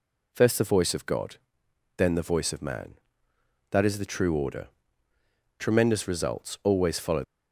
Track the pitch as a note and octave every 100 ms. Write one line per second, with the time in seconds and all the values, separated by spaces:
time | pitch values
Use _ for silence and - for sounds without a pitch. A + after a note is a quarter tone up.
0 | _ _ _ - B2 - G#2+ G2 F2 -
1 | - B1 G1+ - _ _ _ _ _ -
2 | F2+ E2+ E2+ E2+ D2 D#2 D2 A1+ G1+ -
3 | _ _ _ _ _ _ _ G2 G#2 G2+
4 | G2 - F2+ D#2 C2+ - - _ _ _
5 | _ _ _ _ _ _ - A2 A#2 G#2+
6 | - E2+ D2+ A1+ - - G#2 G2 F2 -
7 | - D#2 C2 _ _